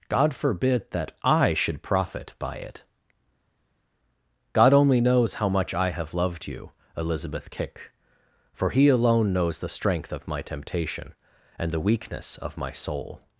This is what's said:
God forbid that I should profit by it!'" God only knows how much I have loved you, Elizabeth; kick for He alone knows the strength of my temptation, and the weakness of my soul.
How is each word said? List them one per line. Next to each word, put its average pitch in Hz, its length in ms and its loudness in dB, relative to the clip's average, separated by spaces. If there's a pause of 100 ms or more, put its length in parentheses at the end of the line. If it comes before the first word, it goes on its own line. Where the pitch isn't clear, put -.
God 135 240 2
forbid 127 580 0
that 82 200 -4 (120)
I 135 300 4
should 78 280 -2
profit - 580 -2
by - 160 -6
it!'" - 280 -12 (1700)
God 120 200 8
only 143 280 6
knows 123 340 4
how 104 140 0
much 95 240 0
I 92 180 0
have 80 220 -6
loved 87 340 -2
you, 58 240 -10 (260)
Elizabeth; 80 540 -4
kick - 420 -8 (640)
for 95 140 0
He 139 180 4
alone 117 460 4
knows 87 260 0
the 85 80 -6
strength 90 440 -2
of 73 140 -8
my 73 160 -4
temptation, - 720 -6 (440)
and 85 140 -2
the 80 80 -2
weakness 95 580 -2
of - 180 -8
my 69 160 -6
soul. - 480 -8 (200)